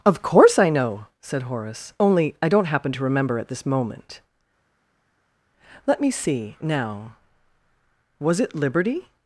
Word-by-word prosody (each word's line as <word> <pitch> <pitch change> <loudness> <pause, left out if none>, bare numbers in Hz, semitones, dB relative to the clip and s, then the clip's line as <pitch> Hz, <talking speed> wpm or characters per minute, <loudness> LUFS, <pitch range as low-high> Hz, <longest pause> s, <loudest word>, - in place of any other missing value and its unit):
"Of - - +4
course 470 0 +7
I 180 - +6
know," 120 -8 -2 0.2
said 140 -3 -6
Horace, 115 -3 -10
"only 185 -7 +3
I 160 - +1
don't 205 0 +4
happen 145 -3 -2
to 135 +1 -6
remember 135 -2 0
at 115 - -8
this 130 -2 -10
moment. 130 -5 -5 1.7
Let 280 - +2
me 280 -2 +1
see, 125 - -4
now. 115 -8 -5 1.0
Was 165 +4 0
it - - -1
Liberty? 175 - -2
140 Hz, 145 wpm, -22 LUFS, 120-170 Hz, 1.7 s, course